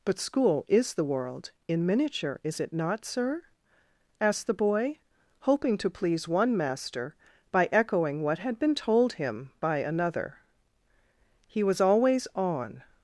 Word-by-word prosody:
"But 195 -3 -1
school 270 -5 +2
is 235 +4 +3
the 170 - +1
world 130 -3 -5 0.2
in 165 0 0
miniature, 200 - 0
is 155 +1 -4
it - - -4
not, 165 +7 -2
sir?" 265 +6 -3 0.8
asked 210 0 +1
the 225 -2 0
boy, 215 +8 +1 0.4
hoping 270 -5 +2
to 195 - -1
please 170 -4 -2
one 200 +8 +2
master 135 -3 -4 0.3
by 180 -2 +4
echoing 170 -9 +2
what 155 +2 0
had 245 +1 -4
been 305 0 +3
told 240 -2 +3
him 130 -4 -6
by 160 -2 0
another. 165 +4 -2 1.1
He 215 -2 -1
was 195 -1 +2
always 245 +7 +5
on 175 -10 -3
190 Hz, 145 wpm, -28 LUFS, 160-230 Hz, 1.1 s, always